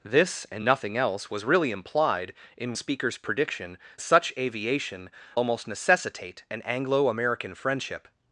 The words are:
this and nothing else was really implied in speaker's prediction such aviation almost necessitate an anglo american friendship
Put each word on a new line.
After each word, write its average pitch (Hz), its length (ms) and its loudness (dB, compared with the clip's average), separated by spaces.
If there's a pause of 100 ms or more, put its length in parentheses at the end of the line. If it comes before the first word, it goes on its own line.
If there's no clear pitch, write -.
this 143 480 2
and 110 140 -6
nothing 113 320 4
else 107 340 -2
was 104 140 -4
really 147 280 2
implied 98 600 0 (240)
in 120 200 -6
speaker's 131 420 -4
prediction 104 600 -4 (240)
such - 360 4
aviation 113 720 -4 (280)
almost 120 300 0
necessitate 107 840 0
an 110 120 -6
anglo 135 460 0
american 117 460 -2
friendship 131 540 -4 (240)